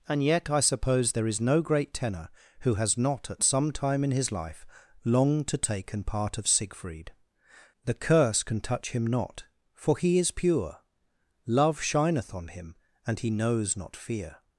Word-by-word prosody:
And 145 Hz, -2 st, -1 dB
yet 165 Hz, +3 st, +2 dB
I 150 Hz, 0 st, +2 dB
suppose 130 Hz, -2 st, +3 dB
there 110 Hz, -1 st, -2 dB
is 110 Hz, -1 st, -1 dB
no 140 Hz, +8 st, +3 dB
great 150 Hz, -2 st, -1 dB
tenor 100 Hz, -, -6 dB, 0.3 s
who 125 Hz, -4 st, +1 dB
has 110 Hz, +2 st, +1 dB
not 135 Hz, +2 st, -2 dB
at -, -, -2 dB
some 145 Hz, +3 st, +4 dB
time 140 Hz, +1 st, -1 dB
in 140 Hz, -, 0 dB
his 130 Hz, -1 st, 0 dB
life 80 Hz, -1 st, -9 dB, 0.4 s
longed 135 Hz, +4 st, +2 dB
to 150 Hz, -, -1 dB
take 105 Hz, -6 st, -3 dB
an 100 Hz, -2 st, -5 dB
part 105 Hz, 0 st, -5 dB
of 110 Hz, 0 st, -6 dB
Siegfried, 90 Hz, -7 st, 0 dB, 0.7 s
'The 120 Hz, -, -2 dB
curse 150 Hz, -2 st, +4 dB
can 110 Hz, -2 st, -4 dB
touch 125 Hz, +4 st, -5 dB
him 120 Hz, -2 st, -2 dB
not 120 Hz, -1 st, -4 dB, 0.3 s
for 150 Hz, -, 0 dB
he 180 Hz, 0 st, +2 dB
is 175 Hz, -2 st, +3 dB
pure, 175 Hz, -4 st, -1 dB, 0.7 s
Love 145 Hz, +6 st, +3 dB
shineth 155 Hz, -6 st, 0 dB
on 90 Hz, -3 st, -10 dB
him 85 Hz, -1 st, -16 dB, 0.3 s
and 115 Hz, -, -3 dB
he 115 Hz, -, -3 dB
knows 110 Hz, -2 st, 0 dB
not 90 Hz, -5 st, -12 dB
fear.'" 105 Hz, -9 st, -9 dB
120 Hz, 180 wpm, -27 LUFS, 105-145 Hz, 0.7 s, some